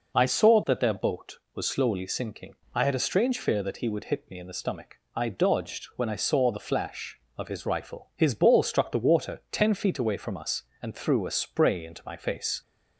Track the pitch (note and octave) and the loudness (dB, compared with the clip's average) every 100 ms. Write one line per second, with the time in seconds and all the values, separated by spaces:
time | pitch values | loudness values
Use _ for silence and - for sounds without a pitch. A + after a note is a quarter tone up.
0 | _ A#2+ B2+ - G#3+ A3 D#3+ B2 A#2 G2+ | _ 2 2 6 6 6 4 2 2 2
1 | G#2+ F#2 - - _ - - - B2+ F#2+ | -2 -2 -10 -20 _ -6 -4 0 0 0
2 | F#2 - A#2 - F2+ - _ A#2+ C3+ C3 | -4 -6 -6 -8 -16 -18 _ -2 0 -2
3 | - F3+ B3+ B3 - G#2+ F#2+ - A#2+ G#2 | 0 0 0 0 0 0 -2 -4 -4 -4
4 | - C#3+ _ F2+ F2+ - - F2 - - | -2 -6 _ -12 -10 -6 -6 -6 -12 -20
5 | _ - A#2+ G2 G3 A#2+ E2+ - - - | _ -4 -4 0 2 2 -2 -12 -12 -4
6 | A2+ G#2 - C#3+ B2 G#2 - A#2+ E2+ - | -2 -2 0 2 2 0 -2 -2 -2 -8
7 | - - _ - G2 F#2+ A2 E2+ - - | -12 -14 _ -10 -6 -6 -2 -4 -4 -14
8 | - _ D#3 A#2 G#3 A#3+ - - - A#2+ | -14 _ 0 4 6 6 4 0 0 0
9 | B2 E3 - E2 _ - G#3+ G3+ G3+ C#3+ | 2 2 0 -12 _ 0 0 2 0 0
10 | A2+ G2 - F2 D#2 - _ _ A#2 - | -2 -2 -4 -6 -6 -8 _ _ -10 -4
11 | - B2+ F2+ - - - D3+ F#2 E2 E2 | 0 2 2 -4 -4 2 2 2 -8 -12
12 | - E2+ - E2 - - _ _ _ | -12 -6 -6 -4 -6 -8 _ _ _